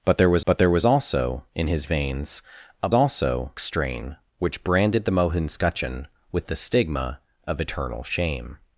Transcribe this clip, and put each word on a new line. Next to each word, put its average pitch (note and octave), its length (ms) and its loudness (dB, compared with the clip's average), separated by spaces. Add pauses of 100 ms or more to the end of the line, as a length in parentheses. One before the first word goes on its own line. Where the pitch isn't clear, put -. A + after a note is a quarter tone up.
But F#2 140 2
there F#2 120 6
was F2 160 2
but F#2 140 2
there F2+ 120 6
was F2 160 4
also C2+ 680 0
in E2 140 -2
his D2+ 180 -2
veins C#2+ 560 -2 (400)
a G2 120 -2
also C2+ 640 2
strain C2 580 -4 (220)
which E2+ 240 -4
branded G2+ 420 2
the F#2+ 60 0
Mohun E2+ 380 2
'scutcheon C2 580 -2 (240)
with F2 160 -4
the - 100 -4
stigma C#2+ 640 0 (260)
of D#2+ 140 -6
eternal B1+ 420 -6
shame. C2+ 560 -6 (180)